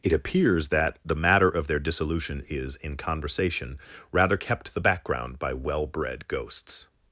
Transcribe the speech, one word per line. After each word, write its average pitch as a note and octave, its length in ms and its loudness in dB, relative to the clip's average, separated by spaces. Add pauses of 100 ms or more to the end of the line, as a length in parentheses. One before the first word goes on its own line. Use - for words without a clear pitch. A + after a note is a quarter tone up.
It F#2+ 80 4
appears G2 580 4
that D#2 360 2
the D#2+ 100 0
matter F2+ 340 4
of D#2+ 180 0
their D2+ 120 0
dissolution D#2 720 -2
is, C2+ 280 -4
in D2 200 -8
conversation, D#2 800 -2 (340)
rather F#2 260 4
kept - 380 -4
the - 80 -2
background C2 600 -2
by C2+ 140 -4
well D2 340 -2
bred C#2 400 -6
ghosts. - 600 -6 (240)